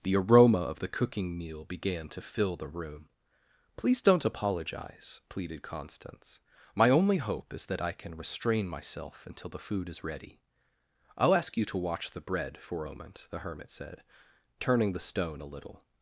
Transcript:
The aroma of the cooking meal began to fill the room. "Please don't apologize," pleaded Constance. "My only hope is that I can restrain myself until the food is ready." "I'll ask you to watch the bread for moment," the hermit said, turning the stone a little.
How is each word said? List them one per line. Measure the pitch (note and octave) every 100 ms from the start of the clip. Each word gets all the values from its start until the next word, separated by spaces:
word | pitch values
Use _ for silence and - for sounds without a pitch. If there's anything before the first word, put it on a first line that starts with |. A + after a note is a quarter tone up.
The | F#2+
aroma | F#2+ F#2+ A#2+ A#2+ G2+
of | C#2+ -
the | F#2
cooking | - A#2+ - F2+ F2
meal | E2 D#2
began | D#2 F2 G2 F2 D#2+
to | -
fill | - - G2
the | E2+ C#2+
room. | E2 D#2+ D2 D#2 _ _ _ _ _ _ -
"Please | A#3+ B3+
don't | - F3+
apologize," | A2+ - G#2 F2+ E2 - - - - - _
pleaded | - E2 D#2+
Constance. | - D#2+ C#2+ - - - - - _ _ -
"My | - A#2
only | C#3 G3 F#3+
hope | G#2+ E2+ -
is | D#2+ -
that | F2+
I | F2
can | - E2+ D#2+
restrain | D#2+ - A#2 A2+ F#2
myself | D2+ - D#2+ D2+ - -
until | - F2+
the | F2+
food | - G2+ F2
is | E2+
ready." | D#2+ D#2 - - _ _ _ _ _ _ _ -
"I'll | C3+
ask | F3+ - -
you | G#2
to | F#2+
watch | F2 E2+ -
the | E2+
bread | - F2+ C2+ -
for | - E2+
moment," | D2+ B1+ D#2+ - -
the | F2
hermit | F2+ D2+ -
said, | - - - _ _ _ _ _ _
turning | - B2 G#2+
the | F2 -
stone | - E2 D#2+
a | D2
little. | C#2 - - _ _